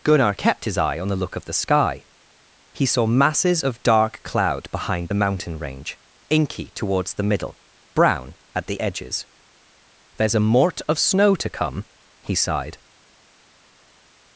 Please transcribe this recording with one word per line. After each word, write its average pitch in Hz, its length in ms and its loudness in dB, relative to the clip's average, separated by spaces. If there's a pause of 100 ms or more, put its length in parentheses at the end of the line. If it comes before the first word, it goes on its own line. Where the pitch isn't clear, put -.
Gunnar 131 340 4
kept - 300 -2
his 95 120 -4
eye 78 240 0
on 95 80 -4
the 98 80 0
look 92 200 -4
of - 100 -10
the 80 80 -8
sky. 101 500 0 (680)
He 135 120 0
saw 120 200 0
masses 151 580 2
of 127 180 -4
dark 110 400 2
cloud 85 480 -2
behind 87 400 -4
the 101 120 0
mountain 92 400 -2
range, 69 400 -10 (320)
inky 156 420 0
towards 95 400 -2
the 101 160 0
middle, 92 280 -2 (380)
brown 90 400 2 (200)
at 92 100 -2
the 101 160 -4
edges. - 460 -6 (880)
"There's 110 180 0
a 107 140 4
mort 135 400 4
of 156 80 2
snow 196 380 4
to - 140 -6
come," - 360 -4 (380)
he 101 100 -4
sighed. 78 460 -2 (1600)